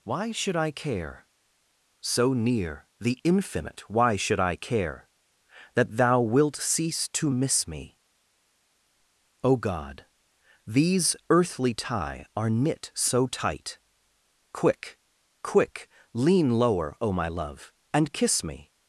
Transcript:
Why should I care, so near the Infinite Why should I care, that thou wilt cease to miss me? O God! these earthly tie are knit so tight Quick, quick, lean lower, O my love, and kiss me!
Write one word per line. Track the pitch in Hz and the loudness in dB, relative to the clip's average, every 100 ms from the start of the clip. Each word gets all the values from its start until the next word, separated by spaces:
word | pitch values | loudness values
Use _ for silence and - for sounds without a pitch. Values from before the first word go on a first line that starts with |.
Why | - 143 226 | -6 -6 -4
should | 220 - | -4 -2
I | 170 156 | -2 -2
care, | 143 151 104 76 65 _ _ _ _ _ _ _ _ | -4 -4 -4 -6 -12 _ _ _ _ _ _ _ _
so | - - 123 | -4 2 2
near | 131 113 120 85 71 _ _ | 2 2 0 -2 -6 _ _
the | 110 127 | -2 0
Infinite | 165 190 190 87 76 - - | 2 2 0 -6 -6 -14 -4
Why | 107 120 | 2 2
should | 101 - 98 | 2 0 0
I | 92 | 0
care, | 82 - 117 85 65 _ _ _ _ _ - - | -2 -2 -2 -2 -6 _ _ _ _ _ -20 -4
that | - 123 110 | 0 0 2
thou | 123 127 | 4 4
wilt | 113 123 151 | 4 4 2
cease | - - - 165 - - | 0 -2 -2 -2 -4 -4
to | - 156 | -2 0
miss | 127 135 - - | 0 0 0 -2
me? | 76 67 _ _ _ _ _ _ _ _ _ _ _ _ _ _ _ | -10 -12 _ _ _ _ _ _ _ _ _ _ _ _ _ _ _
O | 127 127 | 2 2
God! | 104 85 69 67 - _ _ _ _ _ - | 0 -4 -8 -14 -20 _ _ _ _ _ -2
these | 113 165 190 156 - _ | 2 4 2 0 -4 _
earthly | 160 175 - 127 | 2 2 0 -2
tie | 113 - 113 73 65 - - | -2 -6 -6 -6 -8 -10 -4
are | 110 | 0
knit | 110 151 - - | 2 0 -2 -8
so | - - 123 131 | -4 0 2 0
tight | - 98 76 - - _ _ _ _ _ _ _ | -2 -4 -4 -12 -16 _ _ _ _ _ _ _
Quick, | - 165 - - - _ _ _ _ | 0 0 0 -10 -20 _ _ _ _
quick, | - 202 - - - _ _ | 0 2 2 -4 -20 _ _
lean | 117 143 190 143 117 | 0 4 4 4 4
lower, | 120 92 76 - | 2 2 -2 -4
O | 110 | -2
my | 90 82 | 0 -2
love, | 85 73 71 - _ _ | -4 -8 -10 -20 _ _
and | 147 151 | 0 0
kiss | - 240 - | 0 0 0
me! | 82 69 73 _ | -4 -10 -18 _